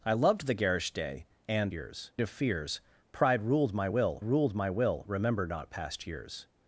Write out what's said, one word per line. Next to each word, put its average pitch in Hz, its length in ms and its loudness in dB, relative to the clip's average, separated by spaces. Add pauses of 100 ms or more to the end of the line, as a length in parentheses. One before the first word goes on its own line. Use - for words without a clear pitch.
I 110 80 2
loved 156 340 4
the 131 60 2
garish 95 380 2
day, 71 340 -6 (220)
and, 104 260 0
years 69 480 -10
of 107 80 0
fears, 87 520 -2 (320)
Pride 127 300 4
ruled 127 320 2
my 98 140 2
will 95 380 2
ruled 127 320 2
my 98 140 0
will, 95 380 0
remember 101 400 0
not 82 240 -6
past - 360 -8
years. 71 400 -10 (200)